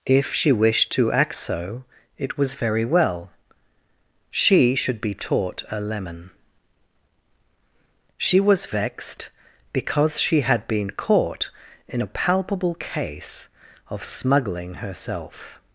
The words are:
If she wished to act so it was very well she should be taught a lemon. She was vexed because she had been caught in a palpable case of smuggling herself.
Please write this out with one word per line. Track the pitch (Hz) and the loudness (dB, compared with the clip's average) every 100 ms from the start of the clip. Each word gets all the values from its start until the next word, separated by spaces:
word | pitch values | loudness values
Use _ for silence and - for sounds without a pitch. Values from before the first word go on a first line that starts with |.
If | - 135 - | 4 2 4
she | - 156 | 0 2
wished | 110 110 110 - | 4 4 4 0
to | - 113 | 2 2
act | 123 151 - | 2 0 -2
so | - 87 90 120 - _ _ - | -4 -4 -4 -8 -12 _ _ -8
it | 131 - | -6 -2
was | 135 | -2
very | - 113 110 117 | 0 0 0 2
well | 170 131 87 85 _ _ _ _ _ _ _ _ _ _ | 2 2 -2 -10 _ _ _ _ _ _ _ _ _ _
she | - - 185 123 | -2 4 6 6
should | 135 - 113 | 2 -2 -2
be | 104 | -4
taught | 101 - 131 92 - - | -4 -2 0 0 -6 -8
a | 107 | -6
lemon. | 104 107 92 85 92 _ _ _ _ _ _ _ _ _ _ _ _ _ _ _ _ _ _ _ | -4 -4 -6 -8 -14 _ _ _ _ _ _ _ _ _ _ _ _ _ _ _ _ _ _ _
She | - 185 | 2 4
was | 196 190 - | 4 2 0
vexed | 107 107 - - - - _ _ _ _ | -2 -2 -4 -6 -6 -10 _ _ _ _
because | 135 - 147 151 - | -4 -2 2 2 0
she | - 156 | 2 2
had | 117 117 - | 2 0 0
been | 110 98 | -2 -2
caught | - - 208 85 - - - - - - | -6 2 2 2 -4 -8 -10 -20 -20 -6
in | 123 | -4
a | 107 | -4
palpable | - - 190 185 190 180 170 | -2 0 0 0 -2 -2 -4
case | - 156 95 76 - - - _ - - _ | -6 -6 -6 -8 -10 -12 -14 _ -20 -20 _
of | 104 | -6
smuggling | - - 127 143 110 87 90 87 | -4 -2 2 2 2 -6 -8 -8
herself. | 120 - - 92 78 - - - _ | -8 -6 -6 -6 -8 -16 -20 -20 _